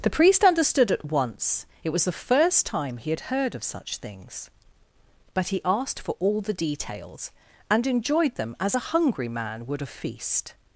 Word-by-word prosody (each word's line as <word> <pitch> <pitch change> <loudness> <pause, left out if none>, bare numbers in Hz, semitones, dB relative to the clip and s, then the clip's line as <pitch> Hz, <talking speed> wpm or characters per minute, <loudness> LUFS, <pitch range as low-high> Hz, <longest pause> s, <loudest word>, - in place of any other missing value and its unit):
The - - +3
priest 375 +5 +6
understood 320 - +6
at - - -1
once, 135 -7 -1 0.2
it 160 - -1
was 170 +1 +2
the 180 - 0
first 310 - +4
time 135 -5 -4
he 120 - -8
had 160 - -1
heard 260 -1 -2
of - - -9
such - - -5
things, 95 -3 -12 0.8
but 185 -1 -1
he 190 -2 -1
asked 215 +9 0
for - - -5
all 205 +3 +1
the 210 +1 -3
details, 155 -5 -6 0.4
and 225 +4 +3
enjoyed 270 +4 +1
them 115 +1 -6
as 200 +6 0
a 255 - +3
hungry 275 - +2
man 115 -1 -6
would 145 +3 -5
a 140 - -5
feast. - - -4
190 Hz, 185 wpm, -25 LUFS, -, 0.8 s, priest